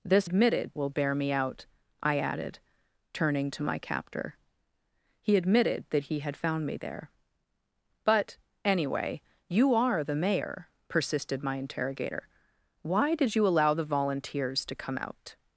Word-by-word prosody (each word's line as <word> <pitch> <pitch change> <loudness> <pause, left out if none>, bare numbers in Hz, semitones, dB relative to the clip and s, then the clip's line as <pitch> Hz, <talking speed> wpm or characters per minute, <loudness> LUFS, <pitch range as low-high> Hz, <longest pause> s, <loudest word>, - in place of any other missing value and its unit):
This 195 0 +4
admitted 200 +7 +3
will 140 -1 -2
bear 140 -1 0
me 140 0 0
out,' 135 -1 -1 0.4
I 150 -1 +2
added, - - -4 0.5
turning 140 -2 +1
to 145 - -6
my - - -1
captor. - - -6 0.8
He 210 -2 +4
admitted 200 +6 +3
that 145 -2 +1
he 150 +1 -3
had 145 -1 -5
found 160 -1 -1
me - - -3
there. - - -9 0.9
"'But, 215 -2 +3 0.3
anyway, 180 -8 +1 0.3
you 245 +9 +5
are 225 -8 +3
the 145 0 -3
Mayor,' 180 +2 -1 0.2
persisted 145 -3 -1
my 135 -1 -1
interrogator. 135 0 -4 0.5
'Why 210 - +2
did 275 -9 +1
you 215 -2 +5
allow 155 -4 +5
the 160 +1 -2
Volunteers 140 -2 -1
to - - -7
come - - -6
out?' - - -9
155 Hz, 145 wpm, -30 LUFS, 140-195 Hz, 0.9 s, you